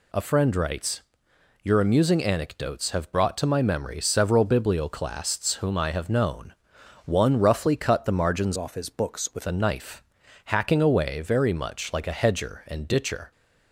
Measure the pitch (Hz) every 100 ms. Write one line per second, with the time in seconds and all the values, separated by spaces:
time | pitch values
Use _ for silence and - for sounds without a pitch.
0 | _ 98 - 147 143 90 78 71 - -
1 | _ _ _ _ _ _ - 107 98 123
2 | 165 170 104 90 76 - 67 71 - 92
3 | 80 90 92 - 147 143 120 82 69 -
4 | - - 104 117 101 123 110 87 73 -
5 | 69 58 - - - - 98 95 80 87
6 | 90 117 95 60 - _ _ _ - -
7 | - 85 120 131 101 117 156 151 - 113
8 | - 92 85 90 101 90 85 92 85 -
9 | 107 - - - 95 90 107 67 - -
10 | _ _ _ - - 107 - 156 156 113
11 | 71 71 80 120 135 82 67 - - 80
12 | 85 80 120 92 57 - - 76 76 135
13 | - - - _ _ _ _